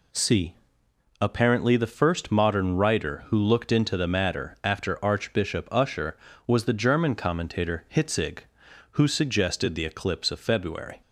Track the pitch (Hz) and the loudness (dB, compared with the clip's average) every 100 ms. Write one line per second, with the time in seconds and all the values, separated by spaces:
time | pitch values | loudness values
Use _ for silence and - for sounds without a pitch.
0 | _ - - 113 85 - _ _ _ _ | _ -4 2 2 0 -10 _ _ _ _
1 | _ _ 104 - 120 120 120 120 117 - | _ _ -4 2 4 4 4 2 2 2
2 | 151 175 - 107 107 101 95 90 104 110 | 0 0 0 2 4 2 0 2 2 2
3 | 76 71 - 110 104 117 - 113 110 92 | -2 -8 -2 0 2 0 2 0 0 -2
4 | 87 92 95 82 65 - 101 101 - 87 | 0 0 -2 -4 -10 -6 -4 -4 -4 -2
5 | 101 104 - - 98 85 - 117 135 - | 0 -2 -2 -2 -2 -4 -2 -2 0 -2
6 | 78 - - - - 120 107 110 120 151 | -6 -8 -20 -10 0 2 2 0 2 2
7 | 165 117 90 85 82 - 85 85 _ - | 0 -2 -2 -2 -4 -4 -4 -4 _ -2
8 | 151 - 78 82 - _ - - _ - | -2 -4 -4 -8 -20 _ -20 -20 _ 2
9 | 147 - 147 104 90 - 90 78 80 - | 2 2 0 2 0 0 -4 -2 -6 -4
10 | 95 82 - - - 110 87 80 - - | -4 -2 -4 -4 -2 0 -2 -8 -12 -16
11 | _ | _